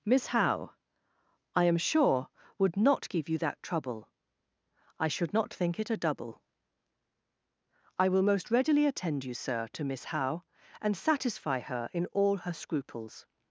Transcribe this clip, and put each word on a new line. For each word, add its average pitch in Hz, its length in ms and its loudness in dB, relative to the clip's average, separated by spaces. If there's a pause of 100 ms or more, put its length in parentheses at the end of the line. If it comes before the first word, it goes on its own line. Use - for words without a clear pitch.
Miss 240 240 2
Howe, 131 440 0 (800)
I 175 120 4
am 170 120 4
sure, 165 520 2 (280)
would 190 180 2
not 240 320 2
give 160 220 -4
you 160 80 0
that 151 240 -2
trouble. 127 480 -6 (880)
I 160 100 -2
should 160 240 -2
not 214 220 0
think 170 260 -2
it 220 120 -4
a 220 60 0
double. 139 440 -4 (1600)
I 190 100 4
will 190 140 4
most 196 260 2
readily 294 380 4
attend 156 360 -2
you, 127 120 -8
Sir, 117 380 -4
to 160 100 -6
Miss 135 220 -4
Howe, 151 360 -2 (400)
and 208 160 0
satisfy 220 600 -2
her 120 340 -4
in 175 140 -2
all 202 300 0
her 175 160 -6
scruples. - 760 -8 (240)